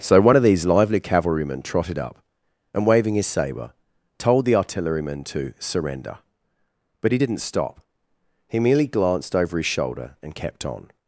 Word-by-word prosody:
So 95 - +7
one 120 +6 +8
of 140 - +7
these 95 -7 +4
lively 100 +3 +4
cavalrymen 80 -6 -1
trotted - - -3
up, - - -8 0.5
and, 105 +2 -1
waving 110 -1 +4
his 100 -1 0
sabre, 65 -9 -4 0.4
told 125 +2 +3
the 120 - +4
artilleryman 80 -7 -3
to 65 -2 -7
"surrender!" 70 -3 -5 0.8
But 110 - +1
he 125 - +3
didn't 125 -5 0
stop. - - -4 0.7
He 115 - -3
merely 135 +5 +4
glanced 90 -7 -1
over 85 -2 0
his 80 - -2
shoulder, 60 +1 -4
and 75 +1 -14
kept - - -8
on. - - -10
90 Hz, 165 wpm, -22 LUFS, 75-110 Hz, 0.8 s, one